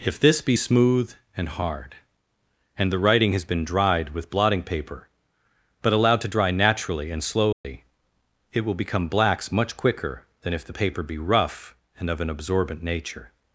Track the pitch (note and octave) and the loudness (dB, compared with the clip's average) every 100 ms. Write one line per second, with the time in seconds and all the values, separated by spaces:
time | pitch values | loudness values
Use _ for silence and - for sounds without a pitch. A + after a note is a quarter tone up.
0 | - - D3 D3+ - A#2+ - B2 B2 B2+ | -4 4 4 4 0 0 4 4 4 2
1 | A#2 - _ - E2+ - F2 C#2+ C#2 - | -2 -10 _ -8 -6 -4 -4 -6 -12 -20
2 | _ _ _ _ _ _ _ - F#2+ F#2 | _ _ _ _ _ _ _ -2 0 4
3 | G2+ A2+ G#2+ G2 E2 F2 D#2 F2+ G2 E2+ | 4 6 4 2 -2 -4 0 2 2 2
4 | D2+ D#2+ - F#2+ G#2+ G2 E2+ D#2+ D2 C#2 | -2 -8 -4 0 2 0 -2 -6 -6 -14
5 | _ _ _ _ _ _ _ _ A2+ G#2+ | _ _ _ _ _ _ _ _ 0 4
6 | A2+ A#2 G2+ G#2+ F#2+ F#2 G#2 A2 - D#2+ | 4 2 0 0 0 4 2 2 -4 -4
7 | D#2 D#2+ - A2 G#2+ G#2 C#2 B1+ _ _ | -4 -6 -4 0 0 0 -8 -14 _ _
8 | _ _ _ _ _ A#2 G#2+ F2 G2 G2 | _ _ _ _ _ -4 -2 -4 -2 -2
9 | E2 G2 A2 F2+ - G2 A2+ - B2+ - | 0 2 2 2 0 -2 -2 0 -2 0
10 | D2+ C2 _ _ F2 E2 - - G2 - | -8 -8 _ _ -6 -6 -6 -4 -4 -2
11 | D#2 D#2+ D#2+ A2+ E2 - - _ _ - | -8 -6 0 2 0 -6 -20 _ _ -8
12 | F2 D#2+ E2 D2+ D#2+ F#2+ F2 D#2+ E2+ E2+ | -6 -4 -4 -6 -2 -2 -2 -4 -6 -6
13 | - - - _ _ | -8 -14 -18 _ _